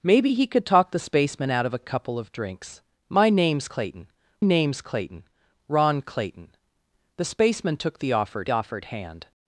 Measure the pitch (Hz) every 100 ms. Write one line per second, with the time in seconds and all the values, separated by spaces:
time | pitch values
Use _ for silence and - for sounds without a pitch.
0 | 175 226 269 247 269 247 - 185 185 175
1 | - 147 143 - 135 123 120 120 - 131
2 | - 120 110 - 101 92 - - _ _
3 | _ 196 220 196 165 147 - - 101 92
4 | 90 _ _ _ 202 170 147 131 - 120
5 | 87 85 - _ _ _ - 151 151 143
6 | - - 101 87 85 _ _ _ _ _
7 | _ - 175 - 226 220 175 151 165 _
8 | 139 113 104 107 92 117 110 107 - 110
9 | 87 82 - _